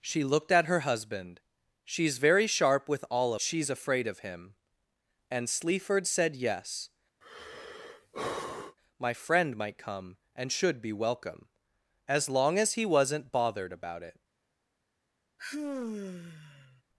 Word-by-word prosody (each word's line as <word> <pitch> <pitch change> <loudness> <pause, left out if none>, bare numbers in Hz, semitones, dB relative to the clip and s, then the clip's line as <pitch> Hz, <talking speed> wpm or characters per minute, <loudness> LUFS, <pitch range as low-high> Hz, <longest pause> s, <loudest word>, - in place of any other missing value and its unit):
She 160 -3 -1
looked 150 +5 +1
at 170 -2 +8
her 175 +1 +2
husband, 110 - -4 0.4
she's 155 -5 0
very 180 - +6
sharp 140 -8 +3
with 145 -2 -2
all 120 -1 +1
she's 160 -3 0
afraid 130 -2 -1
of - - -6
him, 90 +2 -13 0.8
and 120 -1 -2
Sleaford 190 +3 +1
said 175 -5 +2
yes; 125 -2 -4 2.1
my 120 -1 -1
friend 160 +1 +2
might 105 -1 -6
come 95 -3 -11 0.2
and 125 +1 -6
should 165 -5 +1
be 110 - -6
welcome, 115 +3 -4 0.6
as 140 0 +2
long 135 +7 +3
as 215 0 +4
he 225 0 0
wasn't 145 -4 +2
bothered 115 -7 -1
about 85 0 -10
it. - - -17
135 Hz, 120 wpm, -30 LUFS, 115-165 Hz, 2.1 s, at